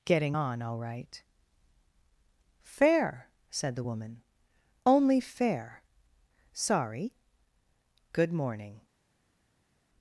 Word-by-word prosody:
Getting 155 -5 +3
on 135 -6 -2
all 115 0 -6
right?" 115 +1 -10 1.4
"Fair," 280 - +3 0.2
said 140 -4 -3
the 125 - -5
woman. 115 -1 -8 0.6
"Only 270 0 +7
fair! 210 - -3 0.7
Sorry. 170 - -1 1.0
Good 165 +1 +2
morning." 110 -9 -5
130 Hz, 80 wpm, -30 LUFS, -, 1.4 s, Only